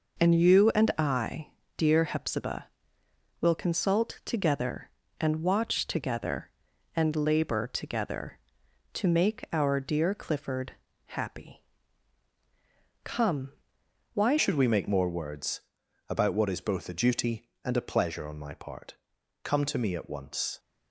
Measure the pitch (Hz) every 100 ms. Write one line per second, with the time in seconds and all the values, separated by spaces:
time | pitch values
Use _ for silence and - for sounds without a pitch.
0 | _ - 170 170 175 185 214 220 220 -
1 | 151 127 113 - - _ _ - 156 156
2 | 160 135 - - - - - _ _ _
3 | _ _ _ _ 170 165 175 170 - 202
4 | 233 - - 214 170 143 127 - - _
5 | _ _ 156 156 170 202 226 - - 165
6 | 127 117 92 69 - _ _ _ _ -
7 | 160 151 147 156 160 110 117 - 147 113
8 | 104 50 - - _ _ _ _ _ -
9 | 180 165 196 214 - 160 143 139 135 151
10 | 170 202 - 147 - 127 131 - _ _
11 | _ - 107 - - - _ _ _ _
12 | _ _ _ _ _ _ _ _ _ _
13 | - - 220 147 131 _ _ _ _ _
14 | _ - 220 302 - 151 127 107 85 98
15 | 90 85 76 73 - - _ _ _ _
16 | _ 95 104 95 101 90 - 92 - 87
17 | 123 117 120 113 _ _ 131 120 - 113
18 | 87 82 76 76 73 76 - 65 - -
19 | _ _ _ _ - 147 143 131 110 87
20 | - 73 69 - - - _ _ _